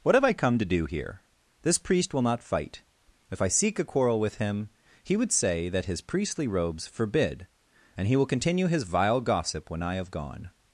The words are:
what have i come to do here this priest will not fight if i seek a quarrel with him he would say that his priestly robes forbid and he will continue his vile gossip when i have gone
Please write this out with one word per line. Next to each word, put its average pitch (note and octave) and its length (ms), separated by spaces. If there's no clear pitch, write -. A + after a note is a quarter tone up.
what F3+ 120
have C4 80
i C4 100
come B2 240
to A2 80
do E2 220
here D#2 340
this E3+ 160
priest F3+ 340
will C3+ 120
not A#2+ 180
fight - 400
if F#2 100
i G2 80
seek G#3 300
a D#3+ 80
quarrel B2 340
with G#2+ 200
him G#2 300
he F#3 120
would A3+ 160
say F2 380
that F#2 160
his F2 160
priestly G#2 460
robes E2+ 400
forbid G#2 580
and F#2+ 100
he B2+ 80
will C3+ 100
continue F3 420
his D#3+ 160
vile G2 360
gossip F#2 500
when E2 120
i F2+ 140
have F#2 140
gone D2 420